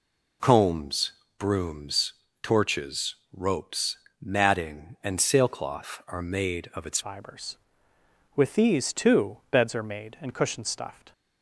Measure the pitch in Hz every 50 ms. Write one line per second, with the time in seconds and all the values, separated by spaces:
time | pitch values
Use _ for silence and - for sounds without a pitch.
0 | _ _ _ _ _ _ _ _ - - 127 110 101 90 85 80 73 69 - -
1 | - - _ _ _ _ _ _ 98 101 101 95 90 82 76 73 73 71 - -
2 | - - _ _ _ _ _ _ - - 117 107 101 - - 80 71 69 69 -
3 | - - - _ _ _ - 95 90 95 95 78 - _ - - - - - _
4 | _ _ _ _ - 95 95 101 101 98 101 92 82 78 76 73 76 85 135 _
5 | - 101 95 90 - - - 135 127 120 - - 78 69 73 - - - - -
6 | - - - 87 87 87 95 98 98 92 87 87 - - - 92 82 87 - -
7 | - 101 98 101 98 - - - - - - _ _ _ _ _ _ _ _ _
8 | _ _ _ _ _ _ _ - 139 - - - 220 240 185 135 - - - -
9 | - 233 254 165 104 104 113 - _ _ - 127 117 113 - 117 110 107 101 104
10 | 107 110 113 - 165 127 - - 151 - - - 110 - - - - - - _
11 | _ - _ _ _ _ _ _